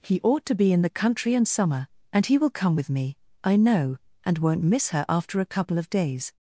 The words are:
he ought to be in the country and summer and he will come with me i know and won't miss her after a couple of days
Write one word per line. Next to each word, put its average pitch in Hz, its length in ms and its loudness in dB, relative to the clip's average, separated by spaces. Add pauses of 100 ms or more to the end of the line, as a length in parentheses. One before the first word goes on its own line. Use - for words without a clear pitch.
he 185 200 0
ought 262 260 0
to 254 80 0
be 190 180 2
in 175 80 4
the 175 80 0
country 233 440 -2
and 240 140 2
summer 143 400 -2 (240)
and 202 140 2
he 277 120 2
will 294 120 2
come 185 260 0
with 151 160 -2
me 135 280 -4 (260)
i 190 140 2
know 180 400 2 (280)
and 170 140 0
won't 160 240 0
miss 208 260 0
her 151 200 -2
after 170 300 -2
a 190 60 0
couple 180 320 -4
of 170 120 -4
days 139 440 -4 (200)